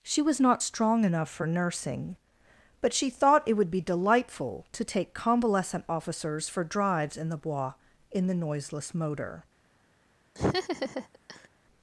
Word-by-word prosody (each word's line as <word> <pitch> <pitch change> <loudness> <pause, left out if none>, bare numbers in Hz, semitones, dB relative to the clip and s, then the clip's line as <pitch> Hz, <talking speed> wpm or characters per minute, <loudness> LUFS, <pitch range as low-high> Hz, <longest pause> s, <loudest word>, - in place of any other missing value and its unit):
She 305 - +1
was 300 -2 +2
not 245 -3 +6
strong 225 -1 +3
enough 165 -4 +1
for 170 - -5
nursing, 175 +2 -3 0.6
but - - +2
she 280 -4 +2
thought 280 +4 +6
it 225 - +4
would 210 -5 +2
be 185 - 0
delightful 205 +8 +1
to 230 - -4
take 190 -4 -3
convalescent 205 -6 +1
officers 160 -1 -4
for 185 - -2
drives 170 -4 0
in 160 +1 -5
the 165 - -4
Bois 140 -4 -4 0.4
in 190 -3 0
the 185 - 0
noiseless 150 -2 -5
motor. 150 -4 -5
180 Hz, 135 wpm, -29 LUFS, 160-225 Hz, 0.6 s, not